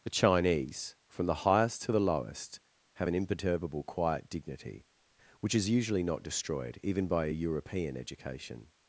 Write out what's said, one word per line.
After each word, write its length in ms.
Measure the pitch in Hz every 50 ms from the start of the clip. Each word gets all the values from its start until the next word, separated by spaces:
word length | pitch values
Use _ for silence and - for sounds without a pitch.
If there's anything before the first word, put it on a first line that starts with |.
| _
The 60 | -
Chinese, 840 | - - - 101 92 87 87 90 85 76 65 69 - - - - - _ _
from 200 | _ - - 90
the 180 | 87 80 - -
highest 380 | 98 95 104 113 117 - - -
to 100 | -
the 80 | 113 104
lowest, 640 | 101 95 82 71 60 53 - - - - - - _ _ _ _ _ _ _
have 140 | - 92
an 80 | 85 87
imperturbable 680 | 90 98 95 101 - 98 92 87 85 85 78 76 76
quiet 480 | 71 - - - 85 82 78 69 - -
dignity, 560 | - 82 - 78 67 - - 60 50 53 - _ _ _ _ _ _ _ _ - - _
which 160 | - 107 -
is 140 | 113 95 101
usually 340 | 117 123 117 110 107 92 87
not 180 | 87 80 -
destroyed 580 | - - - - - - 80 69 62 60 - - -
even 240 | 101 92 95 95
by 180 | 85 87 85 80
a 40 |
European 680 | 78 78 78 82 82 78 76 - - 98 95 82 71 65
education. 760 | 64 62 - 69 - - 69 64 65 - - 60 57 55 62 _ _ _